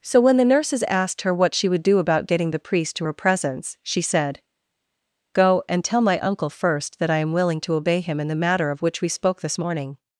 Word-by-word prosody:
So 250 - +4
when 260 +1 +6
the 255 - +5
nurses 275 0 +3
asked 185 -1 -1
her 185 -2 0
what 180 -1 +2
she 195 - +1
would 180 -2 -1
do 195 +2 +5
about 165 -4 +1
getting 170 -2 0
the 160 - -3
priest 165 0 -2
to 165 - -4
her 155 -1 -3
presence, 180 -7 -2
she 180 - -2
said, 150 -5 -1 0.9
"Go 185 -1 +4
and 175 0 -1
tell 235 +5 +1
my 190 -6 +2
uncle 190 -6 -2
first 150 -3 -3
that 165 -1 -1
I 160 - +2
am 155 +1 -2
willing 170 -2 0
to 165 - -3
obey 170 +3 +1
him 160 -4 -5
in 150 - -4
the 155 - -3
matter 170 -1 +1
of 145 +2 -6
which 165 +1 -2
we 175 - 0
spoke 185 +2 -2
this 155 +2 -4
morning." 150 -6 -5
175 Hz, 240 wpm, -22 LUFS, 155-185 Hz, 0.9 s, when